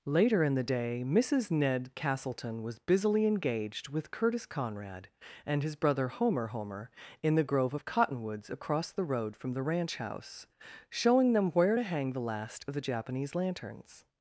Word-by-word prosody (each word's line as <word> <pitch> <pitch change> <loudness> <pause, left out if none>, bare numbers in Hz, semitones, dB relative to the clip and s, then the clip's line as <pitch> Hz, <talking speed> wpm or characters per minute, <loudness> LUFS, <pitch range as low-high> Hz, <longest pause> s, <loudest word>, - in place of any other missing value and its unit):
Later 180 +5 +5
in 140 -3 +2
the 130 - +1
day 120 -1 -2
Missus 230 - +2
Ned 130 -4 +1
Castleton 130 -5 -4
was 115 0 -7
busily 215 +4 +3
engaged 115 - -1
with 155 +2 -4
Curtis 230 +1 0
Conrad 105 - -7 0.4
and 145 0 0
his 155 +1 -3
brother 145 -3 +2
Homer 195 - 0
Homer 105 0 -8 0.3
in 155 0 +3
the 160 - +5
grove 135 -1 +1
of 150 - -5
cottonwoods 110 - -1
across 155 +2 -3
the 195 - -1
road 115 - -2
from 125 +2 -6
the 135 - -2
ranch 165 +3 -1
house, - - -9 0.4
showing 250 +1 +5
them 200 -5 +4
where 175 +6 +5
to 235 - +3
hang 150 - -2
the 130 - -4
last 110 0 -5
of 140 - -6
the 145 - -2
Japanese 130 +3 -4
lanterns. 180 0 -5
140 Hz, 175 wpm, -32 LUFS, 120-180 Hz, 0.4 s, Later